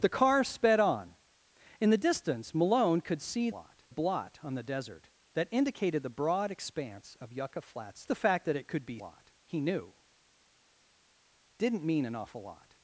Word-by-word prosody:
The 200 Hz, -, +6 dB
car 265 Hz, +4 st, +6 dB
sped 225 Hz, -3 st, +4 dB
on. 210 Hz, -, +2 dB, 0.7 s
In 215 Hz, -1 st, +6 dB
the 220 Hz, -, +7 dB
distance, 160 Hz, -, -1 dB
Malone 170 Hz, 0 st, +4 dB
could 165 Hz, -1 st, -4 dB
see 235 Hz, +8 st, -1 dB
lot -, -, -16 dB
blot 180 Hz, +4 st, -3 dB
on 140 Hz, -4 st, -6 dB
the 125 Hz, -, -5 dB
desert 135 Hz, -2 st, -7 dB, 0.2 s
that 165 Hz, +2 st, -1 dB
indicated 220 Hz, -, +1 dB
the 130 Hz, -, -6 dB
broad 175 Hz, -, 0 dB
expanse 135 Hz, -, -9 dB
of 125 Hz, -2 st, -16 dB
Yucca 135 Hz, +1 st, -7 dB
Flats -, -, -14 dB
The -, -, 0 dB
fact 180 Hz, -2 st, +2 dB
that 155 Hz, -3 st, +1 dB
it 140 Hz, -, -7 dB
could 150 Hz, -6 st, -4 dB
be 120 Hz, -2 st, -10 dB
lot, 100 Hz, -, -17 dB
he 165 Hz, -, -4 dB
knew, 170 Hz, +6 st, -3 dB, 1.6 s
didn't 230 Hz, -5 st, 0 dB
mean 160 Hz, -3 st, +2 dB
an 115 Hz, -1 st, -6 dB
awful 110 Hz, -2 st, -9 dB
lot. -, -, -18 dB
165 Hz, 175 wpm, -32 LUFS, 135-215 Hz, 1.6 s, the